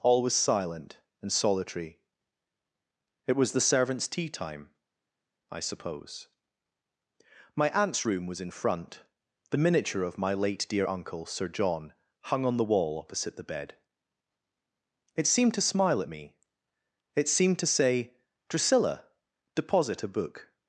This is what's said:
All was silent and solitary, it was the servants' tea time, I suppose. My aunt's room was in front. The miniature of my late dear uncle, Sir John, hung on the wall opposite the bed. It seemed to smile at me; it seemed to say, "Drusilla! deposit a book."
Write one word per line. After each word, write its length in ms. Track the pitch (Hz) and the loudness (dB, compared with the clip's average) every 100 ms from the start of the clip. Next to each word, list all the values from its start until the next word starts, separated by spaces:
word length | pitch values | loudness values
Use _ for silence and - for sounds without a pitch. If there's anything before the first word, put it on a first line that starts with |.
All 200 | 123 123 | 6 4
was 120 | 123 | 4
silent 640 | - - 107 90 82 73 - _ _ | 2 2 2 0 -6 -12 -20 _ _
and 100 | 101 | -4
solitary, 680 | - 110 95 90 87 80 - _ _ _ _ _ _ _ _ _ _ _ _ - | 0 2 2 -2 -6 -8 -14 _ _ _ _ _ _ _ _ _ _ _ _ -2
it 80 | |
was 160 | 131 123 | 2 2
the 100 | 127 | 2
servants' 460 | - 135 127 127 - | 2 2 2 -2 -4
tea 220 | - 165 | -6 -6
time, 420 | - 82 76 73 _ _ _ _ _ _ _ _ | -6 -8 -8 -14 _ _ _ _ _ _ _ _
I 80 | 82 | -10
suppose. 720 | - - 87 73 - - - _ _ _ _ _ _ _ _ _ _ - - - | -8 -8 -8 -10 -12 -16 -18 _ _ _ _ _ _ _ _ _ _ -20 -10 -2
My 120 | 151 | 0
aunt's 360 | 196 202 135 | 2 0 0
room 220 | 120 92 90 | 0 0 -2
was 120 | 87 | -6
in 120 | 90 | -8
front. 500 | - 120 87 85 - _ _ _ _ _ | -2 -2 -2 -6 -18 _ _ _ _ _
The 80 | 143 | 2
miniature 460 | 165 170 104 98 | 4 4 2 -2
of 140 | 90 92 | -2 -2
my 160 | 95 | -2
late 320 | 98 101 98 - | 0 0 -2 -2
dear 180 | 104 98 | 0 0
uncle, 400 | 95 85 85 82 | -2 -6 -10 -8
Sir 220 | - 90 | -6 -6
John, 460 | - 98 80 78 _ _ _ | 0 0 0 -8 _ _ _
hung 200 | - 135 | -4 0
on 140 | 127 120 | 0 0
the 80 | 107 | 2
wall 340 | 104 80 78 | 2 2 -4
opposite 380 | - - - - | -8 -8 -8 -10
the 60 | |
bed. 320 | - 76 73 - _ _ _ _ _ _ _ _ _ _ _ _ _ - | -8 -8 -8 -16 _ _ _ _ _ _ _ _ _ _ _ _ _ -4
It 100 | 151 | 0
seemed 280 | - 240 | 4 4
to 80 | 214 | 2
smile 400 | - 190 190 123 | -2 2 2 2
at 80 | 80 | -2
me; 280 | 78 73 _ _ _ _ _ _ _ _ | -8 -14 _ _ _ _ _ _ _ _
it 140 | - 147 | -2 0
seemed 320 | - 185 175 | 4 4 4
to 80 | 160 | 0
say, 460 | - 131 127 117 _ _ _ _ | 2 4 2 -2 _ _ _ _
"Drusilla! 580 | 165 - 262 110 - - _ _ _ _ | -2 4 4 4 -2 -12 _ _ _ _
deposit 480 | - - 190 131 95 | -4 2 2 2 -2
a 60 | 104 | -4
book." 440 | 104 82 - - _ | -4 -4 -8 -20 _